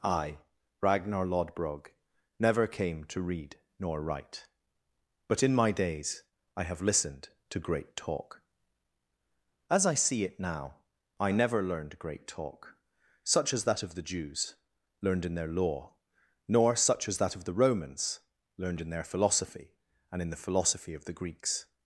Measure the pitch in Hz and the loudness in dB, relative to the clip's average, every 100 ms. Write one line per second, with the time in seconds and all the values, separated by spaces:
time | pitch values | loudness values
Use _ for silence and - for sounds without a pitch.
0 | 104 87 76 76 _ _ _ _ 98 98 | 2 0 0 -10 _ _ _ _ 2 2
1 | 95 101 92 90 82 - 80 73 - _ | 0 -2 0 0 0 -4 -4 -6 -12 _
2 | _ _ _ _ 113 113 110 - 92 78 | _ _ _ _ 2 4 0 0 -2 -2
3 | 76 92 87 87 71 - _ _ 92 78 | -6 -6 -4 -4 -8 -16 _ _ -4 -4
4 | 78 71 - - - _ _ _ _ _ | -4 -6 -8 -18 -18 _ _ _ _ _
5 | _ _ - 110 135 131 110 101 90 76 | _ _ -2 2 4 6 4 4 0 0
6 | 73 - _ _ _ - 85 90 98 101 | -6 -8 _ _ _ -6 -4 0 2 2
7 | 76 67 - _ _ 90 80 78 - - | 0 -10 -18 _ _ -6 -2 -4 -4 -8
8 | - 76 - - _ _ _ _ _ _ | -6 -6 -6 -20 _ _ _ _ _ _
9 | _ _ _ _ _ _ _ 190 185 143 | _ _ _ _ _ _ _ 4 4 2
10 | - 120 95 - 92 80 69 - _ _ | 0 0 -2 -2 -4 -4 -8 -14 _ _
11 | _ _ 101 101 120 113 92 85 76 - | _ _ 2 4 4 2 0 -4 -6 -8
12 | 82 71 - - 76 - - _ _ _ | -8 -8 -12 -10 -10 -10 -20 _ _ _
13 | _ _ - - 147 123 113 104 95 85 | _ _ 2 2 2 0 0 0 -4 -8
14 | 78 90 73 - - - _ _ _ _ | -6 -6 -6 -6 -8 -8 _ _ _ _
15 | 98 92 85 85 80 85 90 69 - _ | 0 0 0 -4 -2 0 0 -2 -10 _
16 | _ _ _ _ - 117 117 117 - - | _ _ _ _ 2 6 6 4 2 2
17 | - 95 95 - 90 92 131 110 71 67 | -2 0 0 0 -4 2 4 4 -4 -6
18 | - - _ _ _ - 90 85 82 82 | -6 -6 _ _ _ -6 -4 -2 -4 -6
19 | 80 92 101 - 92 - 69 _ _ _ | -4 2 4 4 0 -10 -20 _ _ _
20 | _ 92 85 80 - 95 87 - - 78 | _ -4 -4 -6 0 2 2 0 -6 -10
21 | - 85 90 82 - - - _ | -10 -8 -8 -6 -4 -4 -8 _